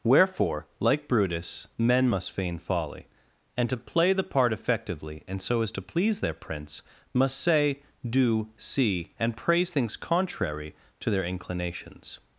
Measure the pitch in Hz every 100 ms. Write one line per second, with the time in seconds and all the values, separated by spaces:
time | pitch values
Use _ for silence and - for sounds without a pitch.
0 | 113 143 185 - 92 76 - _ 113 147
1 | - 117 95 85 - - - - 117 127
2 | 127 98 - - 90 85 - 90 76 73
3 | - _ _ _ _ - 123 123 - 170
4 | 180 190 - 139 123 107 - 113 - 82
5 | 78 78 - 95 - 120 110 - - 170
6 | 214 214 87 78 - 78 76 - - -
7 | _ 123 131 - - 156 147 139 _ _
8 | 120 127 123 110 107 - - - 117 92
9 | 82 _ 117 113 - 170 175 - 117 -
10 | - 175 185 - 82 76 76 - _ _
11 | - 98 90 90 - 90 87 85 - -
12 | - - _